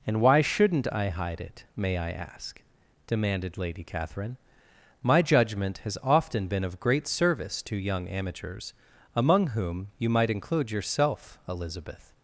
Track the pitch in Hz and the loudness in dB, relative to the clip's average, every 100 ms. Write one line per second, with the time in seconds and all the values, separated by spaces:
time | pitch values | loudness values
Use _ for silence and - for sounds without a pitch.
0 | - 110 123 147 151 - 208 165 - 107 | -2 4 6 6 4 4 4 4 0 -2
1 | 101 85 85 85 85 - - - 95 90 | -2 -2 -4 -6 -10 -12 -14 -4 0 0
2 | 85 85 82 - - - _ _ _ _ | -2 -6 -10 -12 -14 -16 _ _ _ _
3 | - 110 104 98 90 90 87 82 82 85 | -4 -2 0 0 -4 -4 -6 -6 -6 -6
4 | 80 - 104 127 _ _ _ _ _ _ | -4 -6 -8 -10 _ _ _ _ _ _
5 | 123 151 160 143 110 101 98 95 110 98 | 2 4 6 4 4 0 -2 -4 -6 -6
6 | 131 156 - 113 92 98 92 90 120 143 | 2 2 2 -4 -2 -2 -2 -2 0 0
7 | - - 175 139 90 - - 104 98 95 | 0 2 2 2 -4 -8 -6 -4 -2 -2
8 | 90 95 95 80 82 101 - _ _ _ | -4 -4 -4 -6 -10 -10 -14 _ _ _
9 | _ 120 135 190 170 110 87 87 98 _ | _ 0 4 4 4 0 -2 -4 -8 _
10 | 117 113 117 107 - 165 117 107 - - | 2 2 2 0 -2 -4 -2 -4 -4 0
11 | 147 113 - - - 90 85 85 80 - | 0 0 -10 -16 -8 -6 -6 -8 -12 -16
12 | - _ | -18 _